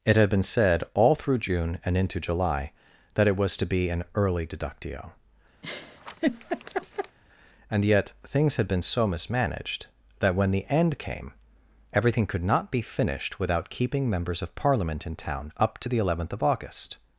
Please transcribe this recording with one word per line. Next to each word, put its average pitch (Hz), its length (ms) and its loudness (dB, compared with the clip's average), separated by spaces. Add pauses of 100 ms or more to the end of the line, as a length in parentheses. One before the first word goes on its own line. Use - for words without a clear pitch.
It 107 120 6
had 107 140 6
been 98 140 2
said 92 400 4 (100)
all 123 220 6
through 135 260 0
June 85 460 -2
and 90 120 2
into 92 240 0
July 82 500 -2 (440)
that 104 120 4
it 98 100 2
was 98 200 0
to 92 100 -2
be 90 220 0
an 85 160 -2 (100)
early 90 320 0
Deductio, - 640 -10 (2500)
and 104 160 2
yet 104 280 4 (100)
things 143 320 2
had 98 120 0
been 92 140 2
so 117 240 0
mismanaged 101 800 -4 (340)
that 92 160 2
when 98 140 2
the 95 200 0
end 160 280 2
came - 360 -10 (600)
everything 110 320 2
could 87 180 -4
not 147 260 0
be 120 120 -2
finished - 580 -4
without 85 300 0
keeping 127 400 -2
members 87 320 -2
of - 140 -8
Parliament 90 500 0
in 80 100 -6
town 73 420 -8
up - 200 0
to - 120 -8
the 120 120 0
eleventh 85 320 0
of 104 100 -6
August! - 560 -4 (220)